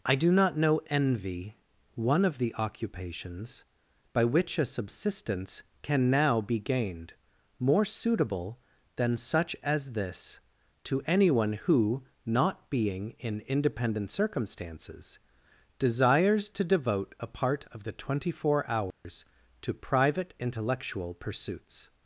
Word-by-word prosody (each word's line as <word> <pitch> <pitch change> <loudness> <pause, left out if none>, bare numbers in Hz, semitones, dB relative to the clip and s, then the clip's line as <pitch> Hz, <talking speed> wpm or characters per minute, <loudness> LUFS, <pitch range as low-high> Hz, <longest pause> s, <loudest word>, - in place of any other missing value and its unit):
I 130 - +5
do 165 +6 +4
not 190 -3 +5
know 155 0 +4
envy 110 -8 -1 0.4
one 130 +10 +3
of 170 -8 0
the 120 -2 -1
occupations 95 -2 -7 0.5
by 115 - +4
which 165 +8 +2
a 155 - +3
subsistence 115 - -2 0.2
can 135 -4 +3
now 140 -4 +4
be 115 +2 -1
gained, 105 -8 -3 0.5
more 145 +12 +4
suitable 115 - 0 0.4
than 120 -1 +1
such 160 +9 +1
as 145 -2 0
this 100 -6 -5 0.5
to 135 - -1
anyone 155 - +4
who, 115 +3 +2 0.2
not 125 +11 +1
being 105 -4 -1
in 105 -3 -5
independent 120 -7 0
circumstances, 105 - -4 0.6
desires 140 - +5
to 210 - -1
devote 130 - +1
a 115 - -7
part 130 +4 -1
of 115 -3 -14
the 110 - -6
twenty 145 - -3
four 145 -3 +1
hours 110 -5 -4 0.4
to - - -3
private 145 +7 +1
intellectual 120 -6 -3
pursuits. - - -5
125 Hz, 120 wpm, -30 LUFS, 105-150 Hz, 0.6 s, I